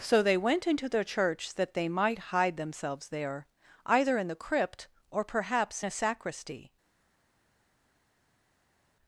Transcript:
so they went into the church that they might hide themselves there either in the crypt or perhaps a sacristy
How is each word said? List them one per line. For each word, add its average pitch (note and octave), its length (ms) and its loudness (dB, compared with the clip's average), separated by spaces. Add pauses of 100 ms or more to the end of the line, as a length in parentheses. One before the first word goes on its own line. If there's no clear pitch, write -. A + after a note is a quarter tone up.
so A3 200 6
they G3 140 6
went A#3+ 280 2
into C#4+ 240 0
the A3 160 0
church - 500 -2
that F#3 200 -2
they E3+ 120 0
might G3 460 -2
hide F3+ 240 2
themselves D3+ 520 -6
there C#3+ 360 -4 (400)
either C4 320 4
in F#3+ 120 -2
the D#3+ 60 -4
crypt - 520 -2 (240)
or G#3+ 120 -2
perhaps G#3+ 600 -2
a G3 80 -4
sacristy - 800 -6 (2250)